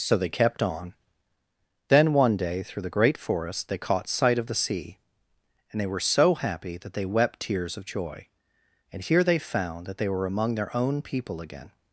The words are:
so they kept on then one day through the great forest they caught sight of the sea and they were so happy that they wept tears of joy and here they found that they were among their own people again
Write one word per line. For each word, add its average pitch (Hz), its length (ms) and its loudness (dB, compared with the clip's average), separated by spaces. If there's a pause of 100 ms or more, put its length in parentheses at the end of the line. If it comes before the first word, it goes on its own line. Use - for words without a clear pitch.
so 113 140 2
they 90 120 0
kept - 340 2
on 90 320 -4 (920)
then 151 240 6
one 123 240 6
day 90 260 -2
through 95 200 -10
the 92 60 -6
great 113 280 4
forest 85 500 -4
they 98 100 -2
caught 92 300 0
sight 123 320 2
of 117 80 -4
the 117 80 -6
sea 90 440 -4 (720)
and 107 100 -4
they 101 60 -2
were 92 120 -4
so 165 360 4
happy 87 420 -6
that 101 160 -12
they 101 120 -4
wept 113 360 0
tears 90 360 -2
of 98 80 -12
joy 85 420 -8 (680)
and 92 100 -8
here 175 220 4
they 175 140 4
found 87 480 -4
that 98 100 -8
they 104 100 0
were 95 180 0
among 107 300 0
their 107 200 -4
own 135 260 0
people 101 400 -6
again 71 300 -14 (220)